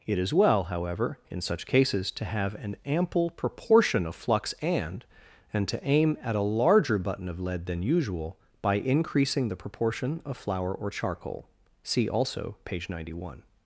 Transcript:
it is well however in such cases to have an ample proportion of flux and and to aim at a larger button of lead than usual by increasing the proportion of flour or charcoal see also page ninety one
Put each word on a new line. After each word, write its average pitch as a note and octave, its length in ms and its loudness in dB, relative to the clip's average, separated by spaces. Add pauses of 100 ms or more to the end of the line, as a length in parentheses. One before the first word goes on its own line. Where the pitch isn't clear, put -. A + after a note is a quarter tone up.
it G#2 120 0
is F#2 160 0
well C#3+ 320 4
however F2 540 -2 (100)
in F2+ 120 -4
such - 260 -4
cases C3 440 2
to - 140 -6
have G2+ 300 -2
an G#2 200 -6 (100)
ample E3+ 440 0
proportion E3+ 760 2
of D#2+ 100 -6
flux - 460 0
and B2 440 -2 (480)
and G2+ 140 0
to - 180 -4
aim D3+ 360 4
at A2+ 140 -2
a G#2 60 2
larger A#2+ 560 4
button F#2 300 -2
of F2 120 -6
lead F2+ 260 -2
than F2 180 -2
usual G2 540 0 (240)
by G2+ 140 2
increasing C#3 760 0
the F#2+ 60 -4
proportion A#2 680 -4
of C#3 120 -6
flour F#2 360 -2
or G#2 160 -4
charcoal - 580 -4 (360)
see A2+ 260 0
also - 540 -2
page F2 260 -6
ninety E2 300 -8
one E2+ 240 -10 (220)